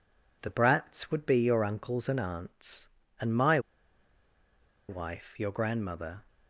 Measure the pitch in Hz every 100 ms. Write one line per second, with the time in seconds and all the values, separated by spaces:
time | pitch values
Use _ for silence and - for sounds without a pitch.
0 | _ _ _ _ - - 120 151 - -
1 | - 156 - 127 120 117 104 104 - 123
2 | 117 135 92 87 90 _ - - - _
3 | _ _ 117 117 139 156 - _ _ _
4 | _ _ _ _ _ _ _ _ - 90
5 | 85 87 - - 104 98 110 117 98 82
6 | 82 95 - _